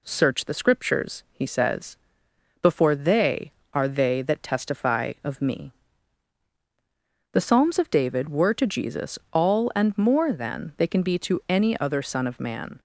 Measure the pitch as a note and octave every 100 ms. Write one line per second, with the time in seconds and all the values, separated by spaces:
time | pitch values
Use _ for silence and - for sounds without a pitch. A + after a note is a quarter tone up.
0 | - - D3 - - - - B3 - -
1 | - - _ _ C3+ - B2 G#2 - -
2 | _ _ _ _ _ _ F3 - D#3+ C#3+
3 | D3 A3+ D#3+ - - _ _ C#3+ C3+ C#3
4 | C3 B2+ C3 D3+ - C3 - C#3 C3 A#2
5 | B2 - D3 C3+ C3+ - C#3+ _ _ _
6 | _ _ _ _ _ _ _ _ _ _
7 | _ _ _ F#3+ - A#3+ D#4 E4+ E4 D3+
8 | B2+ B2+ D3+ D3 F#3 A#3 A#3+ - A2+ -
9 | - - _ D#3+ F3 G#3 A#3 G3+ G#3+ G3+
10 | G#3+ C#4+ E4 D#3 A2+ C2 E3 - E3 F#3+
11 | F#3 F3 - F#3 - F#3 A3 A3+ C#3+ C#3+
12 | - C3 B2+ B2+ A#2+ A2+ - -